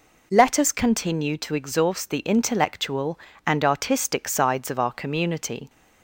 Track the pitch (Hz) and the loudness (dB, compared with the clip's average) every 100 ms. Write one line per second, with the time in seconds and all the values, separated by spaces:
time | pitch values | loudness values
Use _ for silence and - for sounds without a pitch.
0 | _ _ _ 196 254 - 285 - 240 220 | _ _ _ 4 6 4 0 2 2 2
1 | 175 165 147 151 - 151 139 160 165 190 | 0 -2 -2 -4 -4 -4 -2 2 2 0
2 | - 147 - 220 - 214 151 - - 135 | -6 -6 2 0 2 0 0 -2 -6 -4
3 | 143 170 - - - 151 143 143 - 269 | -4 -6 -16 -8 -2 2 2 2 0 -2
4 | - 139 - - 131 131 - 127 120 - | -2 -4 -4 0 0 0 -4 -2 -2 -4
5 | 139 151 170 160 - 117 - _ _ _ | -6 -2 -2 -4 -6 -10 -12 _ _ _